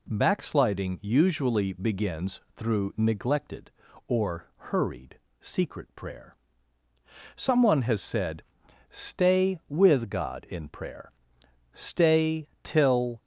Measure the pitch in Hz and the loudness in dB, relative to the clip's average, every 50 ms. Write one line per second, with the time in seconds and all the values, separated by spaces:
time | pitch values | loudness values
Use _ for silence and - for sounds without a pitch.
0 | _ - 110 101 127 156 202 - - - - 147 131 110 101 90 95 92 92 - | _ -4 -2 0 2 2 0 0 -4 -2 2 2 2 2 0 -2 -2 -4 -4 -6
1 | - 101 113 135 170 190 156 - 139 123 117 107 101 95 92 92 95 110 101 95 | -4 0 2 4 4 4 2 0 -2 0 0 0 0 -2 -4 -2 -2 -4 -2 0
2 | 107 95 82 80 87 95 - - _ _ _ - 107 113 110 104 98 95 - - | -2 -2 -2 -4 -6 -6 -6 -10 _ _ _ -8 -2 -2 0 0 0 -2 -2 0
3 | 110 113 110 101 - 123 143 147 _ - - - - - _ _ _ - - - | 0 0 0 -2 -2 -2 -2 -2 _ -8 -14 -14 -14 -20 _ _ _ -20 -20 -20
4 | _ - 127 117 107 92 85 85 - _ _ _ - - - 190 139 92 69 62 | _ -2 -2 0 0 -2 -4 -6 -10 _ _ _ -10 -4 -2 0 0 -2 -4 -10
5 | 64 - - _ _ _ _ _ - - - - 180 - - - - _ _ - | -16 -20 -20 _ _ _ _ _ -18 -6 -2 -2 -2 -2 -4 -14 -14 _ _ -12
6 | - - - - - - _ _ _ _ _ _ _ _ _ _ _ _ _ _ | -10 -10 -10 -12 -16 -20 _ _ _ _ _ _ _ _ _ _ _ _ _ _
7 | _ _ - - - - - - - - 247 247 240 220 165 143 117 117 117 101 | _ _ -20 -20 -20 -20 -12 -6 -2 0 2 4 6 6 4 4 2 0 0 -2
8 | - - - 110 92 82 80 80 _ _ _ _ _ - _ _ _ _ - - | -2 -4 -4 -2 -2 -2 -6 -8 _ _ _ _ _ -20 _ _ _ _ -12 -10
9 | - - - - 180 180 185 185 185 190 190 165 _ _ 143 160 196 185 151 127 | -10 -10 -2 2 2 4 4 4 2 0 -2 -6 _ _ 2 4 6 6 6 4
10 | 113 101 104 92 78 65 65 64 - - 98 85 78 73 - - - 69 - - | 0 -4 -4 -4 -4 -4 -6 -10 -10 -8 -8 -8 -8 -10 -10 -10 -10 -10 -10 -12
11 | - - _ _ _ _ _ _ - _ _ _ _ _ _ - - - - - | -18 -20 _ _ _ _ _ _ -20 _ _ _ _ _ _ -12 -12 -8 0 2
12 | 170 160 160 160 160 160 160 160 147 _ _ _ _ - - 156 147 135 127 123 | 4 4 4 4 2 2 -2 -4 -6 _ _ _ _ 0 2 4 4 4 4 2
13 | 123 123 120 - _ | 0 -2 -6 -8 _